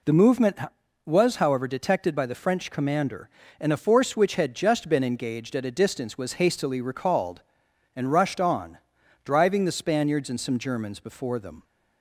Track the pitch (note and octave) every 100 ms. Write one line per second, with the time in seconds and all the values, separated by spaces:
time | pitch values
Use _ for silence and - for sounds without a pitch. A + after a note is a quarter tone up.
0 | - D#3 A3 B3 G#3+ - - _ _ _
1 | - E3 B3 - D#3 C3 B2+ C3 - F#3
2 | F3+ D3 B2+ B2 F#3 F#3 - - C#3+ D3
3 | C#3 G2+ - _ - _ D3 D3+ - A#3
4 | C4 - G3+ - C#3+ A#2 G3+ A#3 D#3 D3
5 | B2+ A#2+ A#2+ A2+ A2+ C#3 B2+ B2 F#3+ -
6 | A2+ - B2 - F3+ - C#3+ B2+ B2 -
7 | F#3 D#3 F2+ F2 _ _ _ _ _ -
8 | C3 D#3+ F#3+ - F3 B2+ E2+ E2 _ _
9 | _ _ - C#3+ F3+ G3+ F#3 - - D3+
10 | D3 D3 C3+ A#2+ - B2 C3+ A#2+ G#2+ G2
11 | A2 - B2+ B2 G2 D2+ _ _ _ _